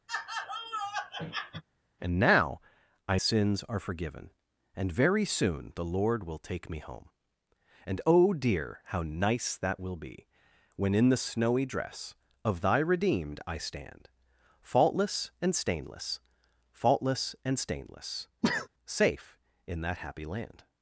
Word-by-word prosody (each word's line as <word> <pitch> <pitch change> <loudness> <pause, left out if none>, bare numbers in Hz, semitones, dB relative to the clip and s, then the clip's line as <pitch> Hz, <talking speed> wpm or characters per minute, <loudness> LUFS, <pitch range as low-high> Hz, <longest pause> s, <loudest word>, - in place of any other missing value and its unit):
And 90 0 -2
now - - +6 0.5
I 95 -1 +3
sins 100 0 +3
are 100 - -4
forgiven, 85 -5 -8 0.5
and 95 -1 -2
very 180 - +4
soon 105 - 0
the 85 - -5
Lord 100 +5 0
will 80 -2 -8
take 90 +3 -9
me 80 - -6
home; 75 - -15 0.7
and 95 -1 -4
oh! 175 +4 +8
dear, 120 - -1
how - - -3
nice 100 +9 0
that 95 0 -2
will 95 0 -6
be 80 - -14 0.5
'When 100 0 +1
in 115 +5 +7
the 130 - +6
snowy 120 +3 +1
dress 130 - -6 0.3
Of 100 -6 0
Thy 95 +3 +4
redeemed 155 - +1
I - - -6
stand, - - -9 0.5
Faultless 200 +3 +2
and 180 +1 +3
stainless, - - -3 0.5
Faultless 130 - +2
and 130 0 0
stainless, 70 - -6 0.6
Safe - - +1 0.3
in 80 -2 -6
that 90 +1 -3
happy 75 0 -10
land!'" 75 - -9
100 Hz, 125 wpm, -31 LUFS, 85-130 Hz, 0.7 s, oh